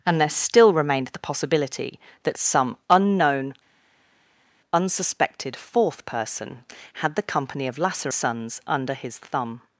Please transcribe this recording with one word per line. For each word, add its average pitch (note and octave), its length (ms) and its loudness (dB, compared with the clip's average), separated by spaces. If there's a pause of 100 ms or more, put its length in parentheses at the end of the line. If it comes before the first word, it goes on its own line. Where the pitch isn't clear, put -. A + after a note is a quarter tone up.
And E3 140 2
there D3+ 100 4
still A3+ 440 6
remained C#3+ 340 0
the - 120 -14
possibility C#3+ 800 -4 (240)
that - 140 -4
some B2+ 400 0 (120)
unknown, E3+ 640 4 (1200)
unsuspected E3+ 840 -2
fourth - 500 -2
person - 580 -8 (300)
had D3+ 220 -2
the G#3 80 0
company C#3 440 -4
of B2+ 100 -6
Lasser E3 340 -2
Sons A#2 540 -4
under C3+ 280 -2
his B2 240 -10
thumb. A#2+ 440 -6 (180)